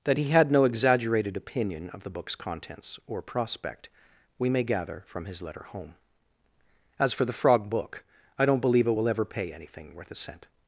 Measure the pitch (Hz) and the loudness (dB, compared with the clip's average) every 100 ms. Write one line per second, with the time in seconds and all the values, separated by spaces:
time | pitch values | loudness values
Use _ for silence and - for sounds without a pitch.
0 | - 139 143 165 147 139 135 113 131 127 | 0 0 4 4 6 6 6 4 4 4
1 | 113 113 101 95 - 135 104 80 87 98 | 4 0 0 -6 -6 -4 -4 -4 -10 -12
2 | 95 87 - - 95 80 - 80 - - | -10 -10 -10 -8 -6 -8 -10 -14 -14 -16
3 | - 107 - 123 113 - 80 58 - _ | -10 -10 -4 -4 -4 -6 -8 -10 -20 _
4 | _ _ _ _ 127 131 113 101 85 82 | _ _ _ _ 0 0 0 -2 -4 -12
5 | - 90 90 87 85 78 - 101 78 - | -10 -10 -10 -10 -12 -12 -14 -14 -14 -18
6 | _ _ _ _ _ _ _ _ _ _ | _ _ _ _ _ _ _ _ _ _
7 | 139 - 123 120 139 120 101 110 80 - | -2 0 -2 2 4 4 2 -4 -4 -14
8 | _ _ _ - 135 135 127 120 117 110 | _ _ _ 0 2 4 4 4 4 2
9 | 117 107 107 - 87 78 76 - 76 78 | 0 0 -2 -4 -6 -10 -16 -18 -18 -16
10 | - - - 82 - _ | -12 -10 -10 -12 -20 _